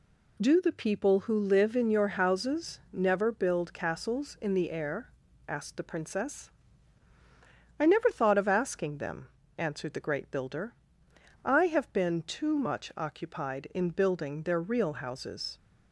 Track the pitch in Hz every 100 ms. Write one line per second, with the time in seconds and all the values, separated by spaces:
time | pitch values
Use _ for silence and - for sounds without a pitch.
0 | _ _ _ _ 220 339 359 - 220 202
1 | 196 196 - 214 202 196 214 247 233 214
2 | 202 180 185 190 240 311 - - _ -
3 | 185 185 220 240 185 175 175 - 170 165
4 | - 247 285 - 208 190 170 165 147 180
5 | - _ _ _ - 151 - - 160 165
6 | 156 190 269 - - _ _ _ _ _
7 | _ _ - - - - _ - 302 415
8 | 466 - 220 202 196 196 254 - 151 147
9 | 104 67 131 _ _ - 160 143 156 139
10 | 160 139 - 143 131 147 226 _ _ _
11 | _ _ - _ - 277 349 311 - 202
12 | 175 170 - - 302 302 220 127 - -
13 | 151 - 160 - 139 135 147 190 180 165
14 | 190 180 143 151 160 170 175 240 175 127
15 | 127 131 - 87 - - _ _ _